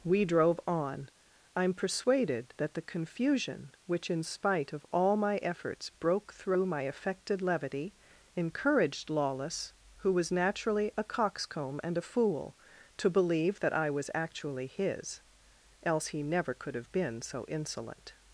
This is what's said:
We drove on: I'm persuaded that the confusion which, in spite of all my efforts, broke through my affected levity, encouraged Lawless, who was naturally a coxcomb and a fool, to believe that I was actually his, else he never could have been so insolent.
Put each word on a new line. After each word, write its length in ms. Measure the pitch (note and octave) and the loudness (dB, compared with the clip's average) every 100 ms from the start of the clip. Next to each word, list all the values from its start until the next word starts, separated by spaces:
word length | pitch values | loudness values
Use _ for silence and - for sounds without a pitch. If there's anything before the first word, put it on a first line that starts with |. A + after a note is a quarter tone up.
We 220 | E3 G3 | 2 2
drove 340 | F#3 E3+ E3 E3+ | 4 6 6 4
on: 440 | - E3+ C#3 C#3+ C#3 _ _ _ _ | 0 -2 -2 -6 -12 _ _ _ _
I'm 200 | F3+ F#3 | 0 2
persuaded 800 | F#3 F#3 - - C4+ G3 A#2+ B2+ - | 2 -2 0 2 2 2 -2 -4 -4
that 160 | D3 | -4
the 80 | - | -4
confusion 920 | - F3 D#3+ - C4 C4+ - - C3+ - | -6 -6 -6 0 2 2 0 -8 -14 -16
which, 240 | - F3 - | -4 -4 0
in 140 | E3 | -2
spite 500 | D#3+ - G3+ F#3 C#3+ | -2 -2 2 2 0
of 100 | D3 - | -8 -2
all 240 | F3 F#3+ | 2 4
my 220 | G#3+ G#3 G3+ | 4 2 0
efforts, 480 | E3+ F3 C3 - - | -2 -4 -6 -8 -12
broke 420 | _ E3 G3 - | _ 2 2 -2
through 320 | - - F#3 | -10 0 0
my 160 | F#3 D3+ | 2 -2
affected 580 | C3+ - F#3+ F#3+ - G3 | -4 -4 -6 -6 -4 0
levity, 540 | F#3 E3 C#3+ C#3 F3 - - - - | 2 0 0 -4 -6 -12 -20 -20 -8
encouraged 760 | - E3 - C#4+ D4 D#3 - - | -2 -2 0 4 6 4 0 -2
Lawless, 640 | D#3 C#3 C3 C#3 - - - - - | 0 0 -2 -6 -8 -10 -14 -20 -2
who 160 | G3 | 2
was 180 | F3+ E3 | 2 2
naturally 580 | F3+ F#3 G3+ A3+ G#3 G#3 - | 2 2 2 0 0 0 -2
a 80 | |
coxcomb 760 | G#3+ - G#3 - - E3 C3+ D3 | -4 0 0 0 -8 -6 -4 -4
and 140 | E3+ E3+ | -2 -4
a 100 | - | -2
fool, 480 | B3 A3 D3 - - - - - - | 2 2 0 -6 -14 -20 -20 -18 -2
to 140 | G3 | 2
believe 500 | F#3 F3 E3 E3 G3+ | 4 4 2 2 0
that 140 | D#3+ | 0
I 160 | - D#3 | 0 0
was 200 | C#3+ C#3 | -2 -2
actually 540 | - D#3+ - D3+ C3 C3 | -4 -4 -6 -6 -6 -6
his, 520 | - F#3+ - - - - - - - _ - | -2 -2 -2 -8 -12 -16 -20 -20 -20 _ -6
else 240 | E3+ D#3 - | -2 0 -2
he 140 | D#3 | -4
never 320 | D3 F3 D#3+ | 0 0 0
could 220 | B2 - C3 | -6 -6 -8
have 140 | A#2+ | -4
been 260 | F#3 D#3+ A2+ | -2 -2 -4
so 240 | - B2+ - | -8 -8 -6
insolent. 640 | D#3 D3+ - A2+ - - - - | -6 -6 -8 -10 -14 -18 -20 -20